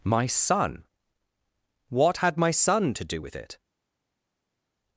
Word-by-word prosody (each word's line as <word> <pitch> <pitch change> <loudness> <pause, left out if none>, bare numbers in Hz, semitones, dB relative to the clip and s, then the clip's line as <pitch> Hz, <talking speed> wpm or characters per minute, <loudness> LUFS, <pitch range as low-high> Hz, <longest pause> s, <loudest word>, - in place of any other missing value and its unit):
My 115 +4 -1
son? 125 - +1 1.0
What 145 +8 +1
had 175 -2 -1
my 165 0 +1
son 165 - +3
to 90 - -9
do 80 -1 -8
with 70 -2 -15
it? - - -15
130 Hz, 120 wpm, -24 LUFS, -, 1.0 s, son